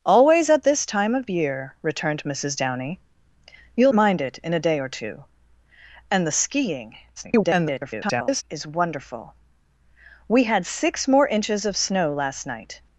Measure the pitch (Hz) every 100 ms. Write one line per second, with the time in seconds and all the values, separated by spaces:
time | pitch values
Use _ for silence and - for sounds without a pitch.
0 | - 208 285 330 302 311 277 294 - 202
1 | 208 262 247 175 147 135 135 _ 160 -
2 | 160 151 147 139 143 139 131 127 131 185
3 | _ _ _ _ - - - - 269 220
4 | 214 180 131 - 165 165 165 151 131 -
5 | 110 71 - _ _ _ _ _ - -
6 | _ 196 160 - - 285 247 135 110 -
7 | _ - - 233 175 175 156 131 135 107
8 | 202 120 123 269 - 156 156 160 175 147
9 | - 117 - _ _ _ _ _ _ _
10 | - - - 233 220 208 175 - 320 -
11 | - 269 285 214 208 208 208 185 - 190
12 | 160 143 139 - 143 113 95 - _